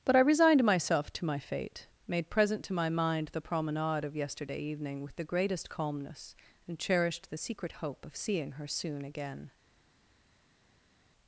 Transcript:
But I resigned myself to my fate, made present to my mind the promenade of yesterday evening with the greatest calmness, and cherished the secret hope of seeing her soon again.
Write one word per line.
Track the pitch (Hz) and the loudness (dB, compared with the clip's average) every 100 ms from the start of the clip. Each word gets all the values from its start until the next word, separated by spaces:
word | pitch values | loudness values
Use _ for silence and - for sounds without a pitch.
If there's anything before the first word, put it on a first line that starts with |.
But | - | 6
I | 254 | 6
resigned | 262 311 330 294 | 8 8 8 8
myself | 226 180 - 160 151 | 6 4 4 0 0
to | - | -4
my | 165 143 | -2 -2
fate, | - 139 - - - _ - | -4 -6 -6 -10 -18 _ -4
made | 175 165 | -4 0
present | - 208 214 | 2 2 0
to | - | -2
my | 180 165 | -2 0
mind | 165 165 160 156 | 2 0 0 -2
the | 160 | -6
promenade | - 160 156 156 160 156 | -4 -2 -2 -2 -2 -2
of | 143 | -4
yesterday | 151 143 - 139 139 | -4 -6 -6 -8 -6
evening | 147 151 147 139 | -6 -6 -6 -6
with | 139 | -8
the | - | -8
greatest | 156 175 190 185 - | -2 0 0 -2 -6
calmness, | - 151 147 143 147 - - - _ - | -4 -4 -4 -8 -12 -18 -20 -20 _ -12
and | 165 | -8
cherished | - 180 170 - - | 0 2 2 -2 -10
the | |
secret | 160 - - 165 | -10 -8 -6 -8
hope | - 151 - | -6 -8 -6
of | 151 | -12
seeing | - - 190 147 | -8 -2 -2 -2
her | 139 147 | -8 -6
soon | - 170 147 | -4 -4 -6
again. | 143 147 143 139 143 _ _ _ _ _ _ _ _ _ _ _ _ _ _ _ _ _ | -8 -6 -8 -8 -14 _ _ _ _ _ _ _ _ _ _ _ _ _ _ _ _ _